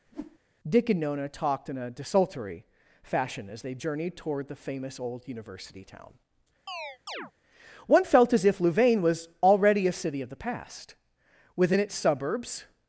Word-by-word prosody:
Dick 235 Hz, +6 st, +3 dB
and 185 Hz, -7 st, +2 dB
Nona 145 Hz, -2 st, -4 dB
talked 140 Hz, -1 st, -4 dB
in 140 Hz, -, -7 dB
a 125 Hz, -1 st, -8 dB
desultory 140 Hz, -, -2 dB, 0.4 s
fashion 130 Hz, -5 st, -4 dB
as 110 Hz, +3 st, -14 dB
they 130 Hz, -1 st, -8 dB
journeyed 160 Hz, +6 st, -5 dB
toward 150 Hz, -5 st, -6 dB
the 145 Hz, -, -11 dB
famous 135 Hz, -1 st, -9 dB
old 125 Hz, 0 st, -9 dB
university 95 Hz, -6 st, -13 dB
town. -, -, -22 dB, 1.7 s
One 325 Hz, +4 st, +7 dB
felt 255 Hz, -8 st, +6 dB
as 230 Hz, -4 st, +3 dB
if 200 Hz, -1 st, +4 dB
Louvain 215 Hz, +6 st, +4 dB
was 165 Hz, 0 st, 0 dB
already 205 Hz, 0 st, +6 dB
a 180 Hz, -, -1 dB
city 155 Hz, -6 st, -5 dB
of 125 Hz, -, -9 dB
the 135 Hz, -, -13 dB
past. 245 Hz, -, -10 dB, 0.6 s
Within 180 Hz, +2 st, +3 dB
its 205 Hz, -1 st, -2 dB
suburbs 150 Hz, -, -2 dB
155 Hz, 150 wpm, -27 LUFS, 130-195 Hz, 1.7 s, One